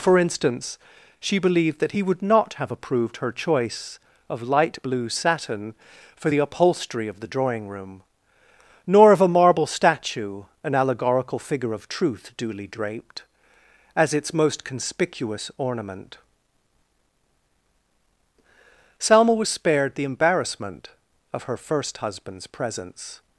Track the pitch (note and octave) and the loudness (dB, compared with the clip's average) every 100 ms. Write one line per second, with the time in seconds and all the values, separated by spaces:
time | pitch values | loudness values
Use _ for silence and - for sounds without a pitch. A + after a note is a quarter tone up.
0 | - F3+ F3 - D3 A#2+ - - _ - | 4 4 2 0 -2 -2 -10 -14 _ -20
1 | _ _ - G3 F3+ F3 D#3+ D3 D#3 G#3 | _ _ -4 0 2 2 0 -2 -4 -2
2 | F#3+ F3+ G3 A3 - - C3+ A#2+ - B2+ | -2 -2 2 2 2 -8 -8 -8 -4 -2
3 | A2+ - B2+ - - D3 A#2 - - - | -2 -4 -8 -6 -2 -2 -2 -8 -14 -18
4 | _ _ _ C3+ A#2 C#3+ E3 - C3 B2+ | _ _ _ -10 0 2 2 -2 -6 -4
5 | A#2 - E3+ D#3+ - G#2+ G#2+ - - - | -4 -2 -2 -2 -6 -8 -10 -14 -20 -20
6 | - _ D#3+ C#3+ C#3+ - F3 E3 - A#2+ | -20 _ 0 0 -2 2 2 2 -6 -6
7 | G#2+ G2 A2 C3+ C3 A#2 G2+ G2+ F#2+ F#2+ | -6 -8 -8 -4 -2 -4 -8 -12 -14 -18
8 | _ _ _ _ _ _ _ _ - G3+ | _ _ _ _ _ _ _ _ 4 8
9 | G#3+ F#3 F#3+ F3 F3 E3+ D3 - F3 D3+ | 10 10 6 6 6 6 0 2 2 2
10 | - - G2+ G2 G2 _ D#3 C3+ C3+ A#2+ | -6 -8 -8 -10 -16 _ -2 0 0 0
11 | B2 B2+ B2+ C3 - C#3+ A#2+ G#2+ - - | 2 0 0 -8 -6 -6 -4 -6 -10 -4
12 | E3+ G#2 - - A#2 G2+ G2+ A2 G#2 A2 | -2 -4 -14 -10 -8 -8 -12 -8 -8 -8
13 | _ - _ _ _ _ _ _ _ - | _ -20 _ _ _ _ _ _ _ 0
14 | D#3+ D3 D3 E3 D#3 - - B2+ - - | 0 0 -2 0 0 0 -10 -10 -10 -6
15 | C3 - A2+ G#2 - - C3 A#2 G2+ F#2+ | -6 -4 -8 -6 -12 -6 -6 -6 -8 -12
16 | G2+ - _ _ _ _ _ _ _ _ | -16 -20 _ _ _ _ _ _ _ _
17 | _ _ _ _ _ _ _ _ _ _ | _ _ _ _ _ _ _ _ _ _
18 | _ _ _ _ _ _ _ _ _ _ | _ _ _ _ _ _ _ _ _ _
19 | - A3 A#3 A3 A3 - F3 D3 C#3 D3+ | 6 6 8 4 0 0 2 2 0 -4
20 | C#3 C3 D#3+ F3+ B2+ - G2+ D2 - _ | -6 2 2 2 -2 -8 -12 -12 -18 _
21 | _ _ _ B2+ - A#2 - D3+ - - | _ _ _ -10 -8 -8 -4 -4 -4 -8
22 | A2 G2 - F#2+ - - A#2+ G#2 F2+ - | -8 -8 -14 -16 -18 -8 -6 -6 -12 -16
23 | - - _ | -18 -20 _